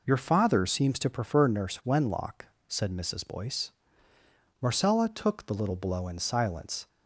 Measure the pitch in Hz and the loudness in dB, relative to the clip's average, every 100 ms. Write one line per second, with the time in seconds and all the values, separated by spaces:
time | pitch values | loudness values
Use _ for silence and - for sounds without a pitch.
0 | - 131 - 170 226 110 92 - 139 - | 2 0 4 4 6 4 2 2 0 2
1 | 131 - 113 147 139 104 95 - 123 143 | -2 -4 0 4 4 2 -4 -6 0 0
2 | 127 87 - - - _ _ - 101 90 | 2 -2 -6 -12 -20 _ _ -4 -2 -2
3 | 87 92 - - 110 - - _ _ _ | -6 -8 -8 -8 -6 -6 -8 _ _ _
4 | _ _ _ _ _ _ 123 - 196 220 | _ _ _ _ _ _ 0 2 2 4
5 | 226 220 - - - 104 101 90 95 90 | 0 0 -2 -2 -6 -2 -2 -2 -2 -2
6 | 90 87 - 120 113 82 - - - _ | -4 -6 -2 0 0 -2 -8 -12 -12 _